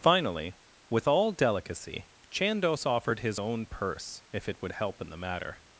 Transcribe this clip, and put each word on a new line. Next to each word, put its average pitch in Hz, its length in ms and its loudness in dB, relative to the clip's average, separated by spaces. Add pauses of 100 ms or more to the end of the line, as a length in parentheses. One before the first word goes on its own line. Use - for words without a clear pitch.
Finally, 101 540 4 (320)
with 113 200 2
all 196 240 4
delicacy, 107 720 -2 (220)
Chandos 185 560 0
offered 117 360 0
his 110 180 -2
own 110 280 -2
purse - 580 -6 (100)
if 104 160 -4
it - 120 -8
would 90 120 -6
help 101 260 -4
in - 100 -10
the 82 60 -10
matter. 90 440 -6 (200)